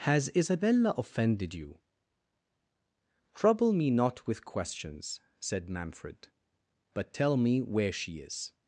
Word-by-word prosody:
Has 145 -2 +3
Isabella 205 +6 +4
offended 115 -7 -1
you?" 75 -4 -12 1.6
"Trouble 225 +2 +5
me 160 -9 +2
not 125 +1 +1
with 115 -1 -4
questions," 75 -1 -7 0.2
said 95 -2 -4
Manfred, 85 -4 -10 0.7
"but - - -5
tell 145 0 +2
me 125 +1 +3
where 105 -4 0
she 85 -3 -6
is." - - -8
120 Hz, 120 wpm, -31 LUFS, -, 1.6 s, Trouble